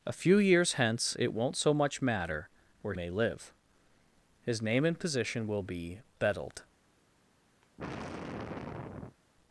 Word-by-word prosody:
A 120 - -4
few 175 +10 +6
years 175 -4 +6
hence 120 -2 +2
it 120 - +1
won't 120 +5 -1
so 150 - +4
much 145 -1 +1
matter 85 - -2 0.3
where 105 -2 -5
may 90 -2 -6
live. 110 +5 -2 0.9
His 115 -2 -2
name 115 +6 +2
and 165 0 +2
position 120 - -2
will 105 -1 -2
be 90 -1 -9 0.2
Bettled." - - -2
120 Hz, 120 wpm, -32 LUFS, 105-145 Hz, 0.9 s, few